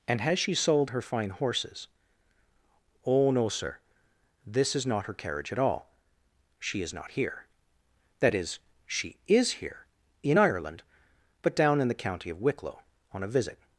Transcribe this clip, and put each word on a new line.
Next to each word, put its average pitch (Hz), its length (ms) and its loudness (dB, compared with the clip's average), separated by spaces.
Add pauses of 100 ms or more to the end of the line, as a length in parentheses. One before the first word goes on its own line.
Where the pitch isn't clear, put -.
'And 120 140 0
has 160 180 0
she - 160 -2
sold 147 360 2
her 123 120 -4
fine 110 320 -4
horses?' - 560 -6 (1160)
'Oh 135 260 4
no, 120 180 2
sir - 280 -6 (720)
this 131 280 0
is 131 80 -4
not 107 220 -2
her 107 60 -10
carriage 73 380 -8
at 113 80 -2
all - 340 -2 (640)
she - 240 -6
is 82 120 -6
not 82 180 -12
here. - 360 -4 (760)
That 120 120 6
is, 92 260 -4 (260)
she - 320 -8 (100)
is 233 260 4
here, - 320 -12 (380)
in 151 160 6
Ireland; 92 460 2 (580)
but 170 140 0
down 147 260 4
in 127 60 2
the 117 80 0
county 90 340 -6
of 82 120 -8
Wicklow, 113 420 -4 (280)
on 95 120 -6
a 98 40 -6
visit. 117 300 0 (220)